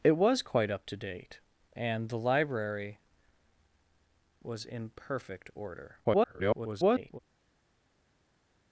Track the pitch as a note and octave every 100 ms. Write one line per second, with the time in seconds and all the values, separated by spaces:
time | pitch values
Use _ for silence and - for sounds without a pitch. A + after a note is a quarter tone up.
0 | - D#3 G#3 B3+ - A#2+ G#2 G2 - G#2
1 | G2+ F2+ - - _ _ _ - A#2+ A2+
2 | A2+ A#2 A#2+ C3+ D3+ A#2 G#2 G#2 G2+ G#2+
3 | _ _ _ _ _ _ _ _ _ _
4 | _ _ _ _ C3 A2+ B2 A#2+ A2 -
5 | - C3 - F#2+ - - G2+ E2+ - -
6 | - F#3+ A3+ - G2 A2+ A2+ G#2 F#3 B3
7 | - - _ _ _ _ _ _ _ _
8 | _ _ _ _ _ _ _